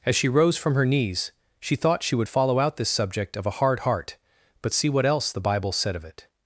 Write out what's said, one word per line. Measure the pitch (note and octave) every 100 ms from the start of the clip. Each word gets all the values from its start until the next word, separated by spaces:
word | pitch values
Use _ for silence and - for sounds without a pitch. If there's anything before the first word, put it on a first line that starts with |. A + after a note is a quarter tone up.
As | -
she | A#2+ C3+
rose | C3+ E3+ -
from | D#3
her | C3+
knees, | C3 C#3 G#2+ F2+ - _ _ _
she | -
thought | C#3 D#3+ F3
she | -
would | B2 A2
follow | C3 C3 B2+
out | D3 -
this | A2
subject | - G2+ G#2+ G2+ G#2
of | G2+
a |
hard | - C3+ B2+
heart, | C3 G2 - - _ _ _ _
but | A2+
see | - D3+
what | C3+ C3
else | D3+ -
the | -
Bible | G2+ G#2 G2
said | F#2 G#2 F2
of |
it. | D#2+ - - _